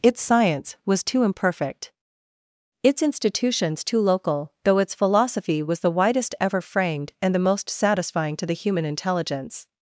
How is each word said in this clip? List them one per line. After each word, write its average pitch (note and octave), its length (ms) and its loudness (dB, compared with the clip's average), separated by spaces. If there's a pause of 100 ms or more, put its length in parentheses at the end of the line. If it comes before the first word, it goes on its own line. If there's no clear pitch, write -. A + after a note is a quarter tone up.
Its B3 180 4
science G#3+ 640 0
was G3 180 0
too B3+ 200 0
imperfect, F#3 680 -2 (920)
its C#4+ 200 4
institutions A#3 800 0
too A#3 160 0
local, F#3 520 0 (120)
though G3 160 4
its F#3+ 160 -2
philosophy G3+ 680 2
was D#3+ 200 -2
the F3 100 2
widest A3 500 0
ever F#3+ 200 0
framed D#3+ 600 -4
and F#3 140 2
the F3+ 40 2
most F#3+ 300 0
satisfying E3+ 640 0
to E3 120 -6
the E3+ 60 -2
human F3 320 -2
intelligence. D3+ 840 -4 (180)